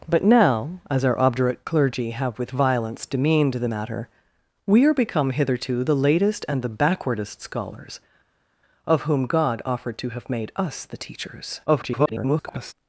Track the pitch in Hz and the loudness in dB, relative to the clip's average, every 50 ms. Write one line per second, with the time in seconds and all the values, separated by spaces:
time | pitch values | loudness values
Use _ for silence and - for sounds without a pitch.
0 | - - 170 170 - 202 240 240 202 143 120 110 117 156 180 185 _ - 139 135 | -2 2 0 2 4 6 6 6 6 4 4 0 -2 -6 -10 -12 _ -2 -2 2
1 | 131 131 120 - 127 131 117 123 127 123 123 - _ - 165 156 143 135 - - | 2 2 2 4 2 2 4 2 0 0 0 -4 _ -2 2 2 2 2 0 -2
2 | 117 113 110 117 139 127 110 - 123 - 131 127 139 131 131 120 113 110 113 - | -6 -6 -4 -4 -4 -4 -4 -6 -8 -4 0 0 2 2 2 0 0 -4 -6 -10
3 | - _ - 127 135 156 160 156 147 139 123 120 120 117 110 107 107 110 113 110 | -8 _ -2 0 2 2 4 4 2 2 0 -2 -2 -2 -2 -4 -4 -4 -6 -8
4 | 113 _ _ _ _ _ _ _ _ _ _ _ _ - 196 240 269 302 302 - | -8 _ _ _ _ _ _ _ _ _ _ _ _ 4 6 6 6 6 4 2
5 | 233 - - 170 135 135 123 135 143 131 127 120 - - 123 120 127 151 147 139 | 0 0 0 0 0 2 2 0 2 0 0 -2 -2 -4 -2 0 2 2 2 4
6 | 135 143 156 175 196 208 214 - - - 143 131 120 120 110 107 143 156 - - | 4 4 4 4 2 0 0 -2 -6 -4 -4 -2 -2 -4 -2 0 0 0 0 0
7 | - 127 120 104 104 - - _ - - - 123 101 98 104 - - - - - | -2 -2 -2 -2 -4 -6 -8 _ -16 -8 -6 -6 -6 -6 -10 -14 -16 -16 -18 -18
8 | _ _ _ _ _ _ _ _ _ _ _ _ _ _ _ _ _ - 160 143 | _ _ _ _ _ _ _ _ _ _ _ _ _ _ _ _ _ 0 2 2
9 | - 151 151 135 131 123 - 160 156 131 117 113 - 131 127 120 - 120 110 - | 2 0 0 0 0 0 0 0 2 0 -2 -2 -4 -4 -4 -4 -4 -8 -8 -6
10 | - 123 110 120 - - 131 117 110 - _ - 190 156 - - - _ - - | -8 -6 -6 -8 -6 -6 -4 -4 -4 -6 _ -4 -4 -4 -6 -10 -12 _ -12 -12
11 | - - - - - - - - - - - - _ - 156 135 - - 120 113 | -12 -14 -12 -12 -12 -12 -12 -14 -12 -12 -14 -6 _ 2 2 2 2 -6 0 0
12 | - - 110 110 107 135 147 156 - - - 131 - - - _ _ | 0 0 0 -4 0 0 0 0 -2 -6 -10 -10 -12 -12 -18 _ _